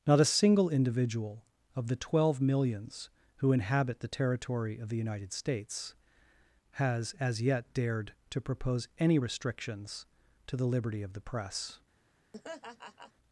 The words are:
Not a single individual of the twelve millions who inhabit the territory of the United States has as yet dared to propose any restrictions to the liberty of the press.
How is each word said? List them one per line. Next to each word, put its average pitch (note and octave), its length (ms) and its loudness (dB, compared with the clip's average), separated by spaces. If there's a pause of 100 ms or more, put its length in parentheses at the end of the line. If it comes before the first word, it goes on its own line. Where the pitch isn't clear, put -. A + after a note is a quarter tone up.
Not D3 120 8
a D3+ 60 8
single G3+ 440 6
individual A#2 720 0 (320)
of A#2+ 120 -4
the B2 80 0
twelve D#3 460 2
millions C3 680 0 (240)
who C3+ 160 4
inhabit B2+ 480 2
the A#2 80 -8
territory A#2+ 720 -2
of A2+ 100 -10
the A#2 80 -2
United G#2+ 340 -6
States - 640 -6 (840)
has A#2+ 440 -2
as A#2+ 220 -2
yet B2+ 320 0
dared A2+ 400 -2 (180)
to C3 100 -4
propose B2 460 -2 (100)
any E3 220 6
restrictions A2+ 920 -4 (400)
to - 80 -4
the B2+ 120 0
liberty A#2 360 0
of G2 120 -10
the G2+ 60 -8
press. - 600 -8 (1500)